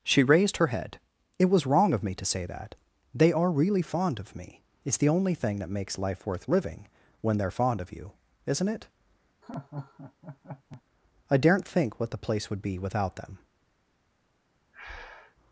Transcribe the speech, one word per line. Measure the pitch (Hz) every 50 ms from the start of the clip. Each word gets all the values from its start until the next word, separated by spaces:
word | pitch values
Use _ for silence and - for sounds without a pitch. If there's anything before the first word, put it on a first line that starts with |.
| _
She | - - 147
raised | 131 131 147 175 202 202 -
her | - 175
head. | 131 117 90 - - - - _ _ _ _ _ _ _
"It | - 180 180
was | 196 180 135
wrong | 131 135 175 202 196
of | 131 98 95
me | 95 92
to | - 95
say | - - 95 87
that. | - - - 85 - - _ _ _ _ _ _ _ -
They | 120 156 170 165
are | 160 175 180
really | 170 139 151 196 208 185
fond | 160 - - 165 190 180 123
of | 110 110 - -
me. | - - - - _ _ _ _ _ _
It's | 143 -
the | - 143 147
only | 156 180 190 185 170
thing | - - 107 101
that | 101 95 85
makes | 101 101 98 - -
life | - 95 98 92 - -
worth | 107 92 87 -
living, | - 160 190 - 90 80 - - - _ _ _ _ _ _
when | - 110 107
they're | 104 101 90 - -
fond | 123 127 120 92
of | 90 -
you, | - - - 101 - _ _ _ _ _ _
isn't | - 139 - 180
it? | 202 220 - - _ _ _ _ _ _ _ _ _ _ _ _ - - 165 - _ 151 143 - _ _ - 139 131 _ _ - 175 143 _ _ 180 160 - _ _ - - _ _ _ _ _ _ _ _ _ _
I | 143 135
daren't | 123 160 190 196 -
think | - - 185 147 110 - -
what | 117 -
the | - 104 -
place | - 110 104 - -
would | 107 95
be | - 101 92 90
without | 95 98 - 107 98 92 -
them. | - - - 92 - _ _ _ _ _ _ _ _ _ _ _ _ _ _ _ _ _ _ _ _ _ _ _ _ _ _ _ - - - - - - - - - - _ _ _ _ _